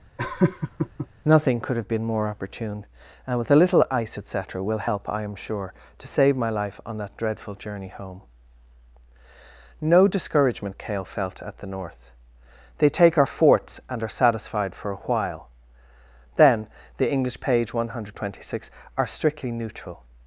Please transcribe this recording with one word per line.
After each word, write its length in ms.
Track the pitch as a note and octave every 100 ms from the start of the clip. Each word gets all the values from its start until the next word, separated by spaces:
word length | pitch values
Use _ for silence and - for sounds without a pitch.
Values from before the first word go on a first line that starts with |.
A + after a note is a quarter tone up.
| - - B2 - C#4+ - - - - - - - D3+
Nothing 340 | D#3 D3 A#2
could 180 | - A#2
have 100 | G#2
been 160 | A2
more 240 | A2+ A2 G#2+
opportune, 560 | G#2 F#2+ - A2 G#2 - - - - -
and 120 | B2
with 120 | A2+
a 60 | D3
little 300 | F3 E3+ -
ice, 280 | B2+ A2+ -
et 100 | -
cetera, 340 | G2+ F#2+ F#2+
will 280 | F#2+ A2 -
help, 200 | G#2 -
I 140 | G#2+
am 140 | G#2
sure, 360 | G2+ - G#2 F#2 - - _
to 80 | -
save 280 | - C#3
my 140 | C3 A2+
life 320 | G#2+ G#2 -
on 140 | - G#2+
that 180 | G2+
dreadful 380 | - A2+ G#2+ -
journey 360 | G2 G#2+ G#2 F#2+
home. 320 | - F#2+ F#2 - _ _ _ _ - - - - - - - - - - -
No 280 | D#3 F3 F#3+
discouragement 720 | F#3 - D3+ C3+ - G2+ -
cale 260 | - G2+
felt 360 | F#2+ - F#2+ -
at 160 | G2 -
the 80 | G2
North. 460 | F#2+ F2 - - - - _ - - - -
They 100 | D3
take 300 | - E3+ D#3
our 80 |
forts 580 | C#3 - D#3 A2 - - -
and 140 | A#2+
are 160 | A2 -
satisfied 560 | B2 A2 - A2 G2 -
for 160 | G#2
a 100 | G2
while. 480 | - A#2 F#2+ D#2+ - - _ _ _ - - - _ -
Then 320 | D3 A2+ G#2+ - - -
the 140 | B2
English 280 | C#3 B2+ -
Page 340 | - A#2+ A#2
one 160 | A#2 A#2
hundred 240 | A#2 G#2
twenty 380 | - G2+ - -
six 180 | A2+ - - - -
are 120 | B2+
strictly 440 | - D#3 - B2+
neutral. 520 | A#2 A2+ - - E2+ - -